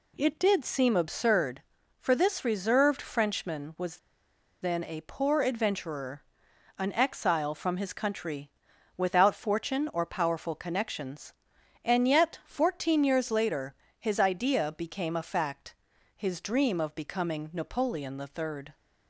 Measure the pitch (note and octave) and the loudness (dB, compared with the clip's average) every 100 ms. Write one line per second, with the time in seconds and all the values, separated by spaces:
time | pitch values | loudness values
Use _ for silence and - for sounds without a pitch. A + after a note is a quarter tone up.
0 | _ - D4+ - F#4+ F#4+ - - B3+ G3+ | _ -2 -2 2 4 4 0 2 4 4
1 | D#3+ - A#3 G3+ C#3 C3 _ _ _ _ | 0 0 2 2 2 -6 _ _ _ _
2 | - B3+ F#4+ - A#3+ G#3 F#3+ B3 C#4+ C#4 | 0 4 2 2 -2 0 2 4 4 2
3 | - - G#3+ G3 - D#3 D3 D#3+ F3+ - | -4 -2 0 -2 -6 -6 -8 -6 -6 -6
4 | _ _ _ _ _ _ F3+ E3+ E3+ D#3+ | _ _ _ _ _ _ -2 -2 -2 -8
5 | - - C#4 D4+ B3+ A#3 G#3+ G3 E3 D3 | -10 -2 2 2 2 0 0 -2 -6 -6
6 | C3 D3 _ _ _ _ _ - G3 G3+ | -6 -10 _ _ _ _ _ -6 -4 0
7 | C4+ - G3+ E3 D3 D3+ F#3 F3+ G3 - | -2 0 0 0 -2 -2 -2 -2 -6 -4
8 | G#3 G3 E3+ C#3+ C#3+ _ _ _ _ - | -6 -4 -6 -8 -10 _ _ _ _ -2
9 | F3+ F3+ G3 - A3 G#3+ - C4+ D4+ E3+ | 2 6 6 4 -2 0 0 -2 -2 -2
10 | E3+ - E3+ E3 - D3+ F3+ F3+ A3+ - | -4 0 0 0 -4 -6 -4 -4 -4 -6
11 | C3 D3 - _ _ _ _ _ - B3 | -8 -10 -16 _ _ _ _ _ 0 2
12 | B3 D4 E4 - _ - E4 F4+ E4 D#4 | 4 4 4 -2 _ 2 2 2 0 2
13 | C#4 C4 A#3+ A3 A3 D3+ C3+ _ _ _ | 4 2 2 0 0 -2 -6 _ _ _
14 | A3 G3+ F#3+ F#3 B3+ B3+ D3+ D3+ E3 - | -2 2 2 2 0 2 0 -4 -8 -4
15 | E3 E3 - F#3 D3 C#3 - _ _ _ | -4 -4 -2 -2 -2 -4 -18 _ _ _
16 | _ _ G3 F3 - B3 C#4 F3 D#3 - | _ _ -4 -4 -2 0 2 0 -2 -4
17 | D3+ F#3+ E3+ D#3 D#3 F3 D#3 - B3+ D#3 | -8 -4 -2 -4 -6 -6 -4 -2 -2 -2
18 | C3+ C3+ C#3 - D#3+ D3 C#3+ _ _ _ | -6 -8 -8 -6 -6 -6 -12 _ _ _